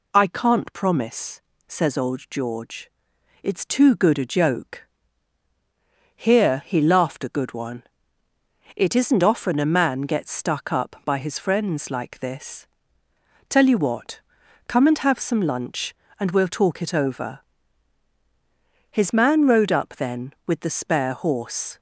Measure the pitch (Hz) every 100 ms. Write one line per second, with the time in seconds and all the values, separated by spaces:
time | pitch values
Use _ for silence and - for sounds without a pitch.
0 | _ 202 202 - 240 240 - - 190 170
1 | 113 - - - _ _ _ - 156 135
2 | 127 127 - 143 123 113 120 - - _
3 | _ _ _ _ - 185 - - 285 202
4 | 175 147 127 185 160 123 - - _ _
5 | _ _ _ _ _ _ _ _ _ _
6 | _ _ 220 240 170 131 - 175 151 185
7 | 165 - 127 - 131 117 117 123 _ _
8 | _ _ _ _ _ _ _ - 180 240
9 | 247 220 175 240 - 151 147 175 165 131
10 | 139 151 - - - 147 - 143 127 -
11 | - 139 147 - - 196 214 151 - 131
12 | 123 - 127 131 - - _ _ _ _
13 | _ _ _ _ _ 269 269 233 143 117
14 | - - _ _ _ _ - 240 285 311
15 | 277 262 - 226 170 123 123 - - _
16 | _ _ 196 190 185 - 190 - 165 165
17 | 139 123 117 - _ _ _ _ _ _
18 | _ _ _ _ _ _ _ _ _ -
19 | 196 226 247 311 285 226 202 160 - -
20 | 127 123 127 _ - 165 165 - - 156
21 | 131 127 170 127 117 - - -